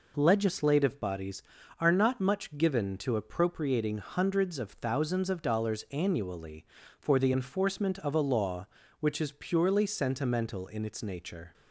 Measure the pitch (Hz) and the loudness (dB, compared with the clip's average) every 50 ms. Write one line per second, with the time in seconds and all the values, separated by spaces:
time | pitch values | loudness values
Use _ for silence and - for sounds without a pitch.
0 | _ _ - 147 143 165 196 202 202 185 - - - 147 147 147 143 131 135 - | _ _ -2 2 4 4 4 6 2 0 0 2 2 4 4 6 4 2 0 -2
1 | 113 101 95 95 98 98 98 - _ - - - - - - _ 165 165 175 185 | -4 -4 -2 -2 -4 -6 -8 -10 _ -20 -20 -20 -20 -20 -8 _ 2 2 4 4
2 | 214 240 254 - 190 190 208 196 - - 147 143 160 165 135 120 101 98 98 95 | 2 2 2 2 0 0 0 0 -4 -14 -2 0 2 2 2 2 0 0 -4 -4
3 | - 135 117 107 - - - - 170 175 - - 156 139 131 117 107 107 104 104 | -2 -2 -2 -2 -2 -6 0 0 0 0 0 -2 -2 0 0 0 0 -2 -4 -4
4 | - - - 180 185 196 185 196 196 180 165 139 110 - - - - 117 113 135 | -8 -4 -2 0 0 2 2 0 0 0 -2 -6 -8 -8 -8 -8 -4 -2 0 0
5 | 156 151 180 185 185 175 190 165 - 135 113 113 113 113 110 107 - _ - 143 | 0 0 -2 -2 0 -2 -4 -2 0 0 0 2 0 0 -2 -4 -6 _ -4 -2
6 | 170 202 185 123 98 92 90 85 80 78 78 78 - _ - - - - - _ | 0 0 0 0 -2 -4 -6 -8 -10 -10 -12 -14 -16 _ -20 -20 -20 -20 -20 _
7 | - - 139 131 131 131 127 131 127 - - 185 190 196 - - 202 190 190 - | 2 2 4 4 4 4 2 0 -2 -2 -2 0 0 0 0 0 -2 -2 -2 -2
8 | - 147 139 156 147 139 131 113 101 92 90 90 92 _ _ - - - _ _ | -4 0 0 0 2 2 2 2 2 0 -2 -6 -10 _ _ -20 -20 -20 _ _
9 | - 151 151 - 156 143 - _ - - 175 160 170 185 196 202 214 202 - - | -2 -2 0 0 -6 -6 -6 _ -8 -2 0 2 2 4 2 2 0 0 -2 -2
10 | 143 127 131 - 139 123 123 117 113 110 - 95 92 87 - 110 110 107 - - | -2 -2 0 0 0 0 0 0 0 -2 -4 -8 -8 -6 -6 -6 -6 -6 -6 -6
11 | - 104 92 87 - - 90 85 85 87 _ _ _ _ | -6 -6 -6 -6 -8 -10 -12 -12 -14 -14 _ _ _ _